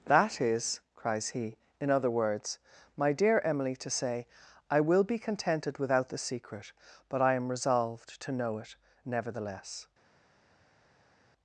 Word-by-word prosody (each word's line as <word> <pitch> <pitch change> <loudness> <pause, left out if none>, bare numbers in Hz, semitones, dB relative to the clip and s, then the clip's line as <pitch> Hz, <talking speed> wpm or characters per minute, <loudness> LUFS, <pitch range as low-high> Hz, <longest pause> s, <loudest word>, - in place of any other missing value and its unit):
"That 160 +9 +6
is," 115 0 +1
cries 110 -2 -2
he, 115 -3 -6 0.2
"in 145 -1 +1
other 135 -2 +4
words, 110 -3 -1 0.4
my 145 0 +3
dear 210 +9 +5
Emily, 135 -5 0
to 135 - -9
say, 120 -2 -1 0.4
I 145 +1 +5
will 175 +6 +6
be 230 +3 -2
contented 170 - -2
without 130 -2 +2
the - - -7
secret, 125 -2 -7 0.4
but 130 -1 -1
I 130 0 +6
am 125 0 -2
resolved 120 -2 0
to 145 - -6
know 120 -4 -2
it, 110 - -13 0.3
nevertheless." 115 -5 -6
130 Hz, 140 wpm, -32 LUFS, 115-145 Hz, 0.4 s, That